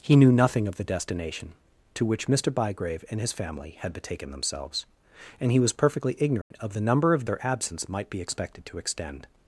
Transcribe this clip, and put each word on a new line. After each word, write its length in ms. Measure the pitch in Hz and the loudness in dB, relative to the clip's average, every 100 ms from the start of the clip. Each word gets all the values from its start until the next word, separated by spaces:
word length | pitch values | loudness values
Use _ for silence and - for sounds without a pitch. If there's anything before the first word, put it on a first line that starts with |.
He 140 | - | 8
knew 160 | 147 131 | 10 10
nothing 360 | 123 127 120 104 | 8 4 4 -2
of 100 | - | -4
the 60 | |
destination 680 | 98 90 - 90 82 - - - _ _ _ | -4 -4 -4 -6 -6 -10 -14 -18 _ _ _
to 120 | - | -2
which 220 | 113 110 - | 0 0 0
Mister 220 | 139 - | 0 2
Bygrave 560 | 131 107 101 87 82 - | 0 -2 -4 -6 -8 -8
and 80 | 110 | -6
his 140 | 117 | -6
family 440 | - 85 73 76 - | -6 -8 -8 -12 -10
had 120 | 92 | -10
betaken 380 | 80 - 87 69 | -8 -10 -10 -10
themselves, 560 | 69 - 76 69 - - _ _ - - - | -8 -6 -6 -6 -8 -8 _ _ -20 -20 -4
and 120 | 127 | 2
he 80 | 127 | 4
was 140 | 120 | 2
perfectly 420 | - 147 143 131 - | 4 2 2 -6 -2
ignorant 380 | 147 120 - - | 0 0 -4 -10
of 140 | 113 | -8
the 80 | 104 | -2
number 320 | 107 131 165 | 2 4 4
of 120 | 160 | 2
their 200 | 113 101 127 | -2 -4 -2
absence 420 | 127 - - - | -4 -6 -8 -6
might 220 | 95 101 | -6 -6
be 100 | 98 | -8
expected 460 | 87 - - - - | -8 -6 -8 -10 -12
to 120 | 87 | -10
extend. 500 | - - 80 69 - _ | -8 -8 -10 -12 -18 _